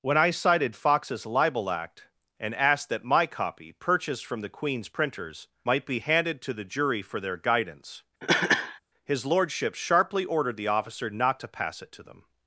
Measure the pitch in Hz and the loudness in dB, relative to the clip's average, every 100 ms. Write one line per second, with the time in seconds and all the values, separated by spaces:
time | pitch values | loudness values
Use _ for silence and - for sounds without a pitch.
0 | 131 147 170 170 185 170 131 107 151 143 | 2 4 4 4 4 4 2 0 2 2
1 | - 117 113 120 156 123 95 85 82 - | 2 -6 0 2 2 2 -2 -4 -6 -14
2 | - _ _ _ 110 104 139 143 - 110 | -20 _ _ _ -6 2 2 2 0 -4
3 | 117 151 165 - 92 - 80 - - 180 | 2 0 0 -2 -4 -4 -20 -8 -2 0
4 | - 123 - 117 101 - 147 127 107 - | 0 -6 -6 -6 -8 -6 -4 -4 -6 -4
5 | 147 107 82 80 - _ 120 139 143 123 | -4 -4 -12 -12 -20 _ 0 0 0 -4
6 | 120 160 165 143 - 107 95 139 143 113 | 2 2 2 -6 -6 -8 -6 -2 0 -2
7 | 95 107 95 90 120 117 95 71 - - | -4 -6 -4 -2 2 2 0 -10 -18 -20
8 | _ _ - - - - - - _ _ | _ _ 0 2 4 0 0 -14 _ _
9 | - 139 131 180 175 - 123 - - 175 | -4 -4 2 2 2 0 -4 -4 4 4
10 | 190 196 180 160 127 104 104 107 107 - | 4 -2 0 0 0 -2 0 0 0 -6
11 | 113 104 127 135 120 - 82 - - - | -6 0 0 0 -8 -6 -6 -6 -16 -16
12 | - - _ _ | -20 -20 _ _